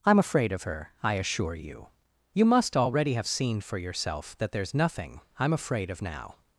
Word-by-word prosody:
I'M 205 Hz, 0 st, +8 dB
afraid 120 Hz, -, +3 dB
of 95 Hz, -1 st, -4 dB
her, 75 Hz, -1 st, -8 dB
I 105 Hz, -, +2 dB
assure 95 Hz, -4 st, -1 dB
you; 80 Hz, -, -14 dB, 0.5 s
you 205 Hz, +4 st, +6 dB
must 240 Hz, -3 st, +5 dB
already 135 Hz, +3 st, +3 dB
have 115 Hz, -5 st, -2 dB
seen 115 Hz, -6 st, 0 dB
for 100 Hz, +1 st, -7 dB
yourself 90 Hz, -1 st, -5 dB
that -, -, -2 dB
there's 95 Hz, -2 st, -4 dB
nothing 140 Hz, -, -1 dB, 0.2 s
I'm 145 Hz, +5 st, +2 dB
afraid 125 Hz, -, -2 dB
of -, -, -8 dB
now. -, -, -9 dB
115 Hz, 190 wpm, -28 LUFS, 95-150 Hz, 0.5 s, I'M